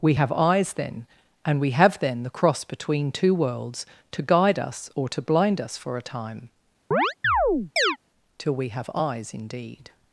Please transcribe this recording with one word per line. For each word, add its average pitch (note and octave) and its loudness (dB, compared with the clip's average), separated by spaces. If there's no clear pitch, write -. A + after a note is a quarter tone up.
We D#3 4
have C3+ 2
eyes F3 2
then; - -8
And D3 2
we C#3 0
have F3 6
then B2 -2
the B2+ -6
Cross - 2
between D3 -2
two F#3+ 2
worlds B2 -4
To D#3 -6
guide F3+ 4
us, B2+ -8
or C3 -2
to - -6
blind F3 2
us A#2 -10
for B2+ -8
a A#2+ -8
time, A2+ -10
Till D3 -2
we C3 -4
have A#2 -6
eyes A#2+ -4
indeed. A#2 -12